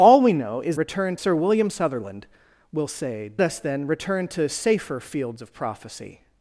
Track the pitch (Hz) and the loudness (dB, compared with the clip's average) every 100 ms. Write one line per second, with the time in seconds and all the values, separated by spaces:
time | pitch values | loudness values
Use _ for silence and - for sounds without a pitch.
0 | 196 269 247 165 110 120 170 151 160 196 | 10 10 8 4 0 -4 -2 -2 -2 -2
1 | 190 180 196 165 180 220 208 - 165 127 | -4 -2 0 2 2 2 0 0 -4 -4
2 | 101 98 - _ _ _ _ 156 147 - | -10 -14 -18 _ _ _ _ -6 -6 -6
3 | 135 110 104 104 170 - 147 139 143 156 | -8 -6 -8 -2 -2 -2 -6 -4 -4 -4
4 | - 190 180 180 147 - 233 220 - 131 | -2 -4 -4 -4 -4 -2 0 0 -2 -10
5 | - 151 123 117 117 - 117 107 113 - | -8 -8 -6 -10 -18 -8 -8 -8 -14 -16
6 | 104 98 _ _ | -16 -18 _ _